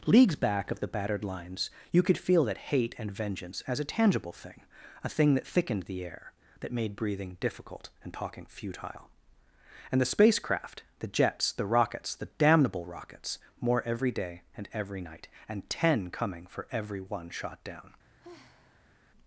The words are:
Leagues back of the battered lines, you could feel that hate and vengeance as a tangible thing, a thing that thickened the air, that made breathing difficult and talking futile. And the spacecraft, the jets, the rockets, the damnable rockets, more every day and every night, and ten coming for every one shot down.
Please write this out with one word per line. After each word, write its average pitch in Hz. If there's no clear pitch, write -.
Leagues 190
back 101
of 117
the -
battered 101
lines, 92
you 175
could 180
feel 180
that -
hate 123
and 107
vengeance 98
as 127
a 147
tangible 151
thing, -
a 120
thing 147
that 131
thickened 120
the 92
air, -
that 135
made 113
breathing 98
difficult -
and 87
talking 92
futile. -
And 131
the 127
spacecraft, -
the 107
jets, -
the -
rockets, -
the -
damnable 143
rockets, -
more 120
every 120
day 90
and 101
every 98
night, 80
and 104
ten 120
coming 92
for -
every 104
one 92
shot -
down. 85